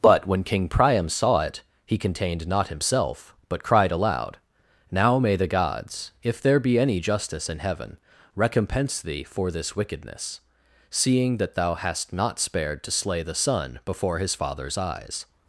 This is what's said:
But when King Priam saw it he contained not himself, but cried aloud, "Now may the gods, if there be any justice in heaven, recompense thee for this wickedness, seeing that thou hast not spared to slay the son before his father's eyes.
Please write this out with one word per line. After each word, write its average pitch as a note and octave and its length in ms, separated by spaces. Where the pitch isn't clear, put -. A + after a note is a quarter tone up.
But - 240
when F#2+ 180
King F#2+ 240
Priam A#2 420
saw G#2 300
it D2 220
he A2 120
contained F2 480
not F#2+ 220
himself, D#2 680
but F2 160
cried G2+ 280
aloud, E2+ 460
"Now A2+ 260
may G#2+ 180
the F2+ 120
gods, D#2+ 640
if A#2+ 180
there C#3 200
be A#2+ 180
any A#2+ 220
justice F#2+ 500
in D#2+ 80
heaven, F2 400
recompense A#2 680
thee D2 220
for F#2 260
this E2 260
wickedness, - 640
seeing B2+ 460
that G2 180
thou F2 180
hast E2+ 400
not G2+ 240
spared D2+ 460
to - 80
slay F2 320
the D#2+ 100
son D2 500
before F2+ 360
his F#2 160
father's C#2 420
eyes. - 480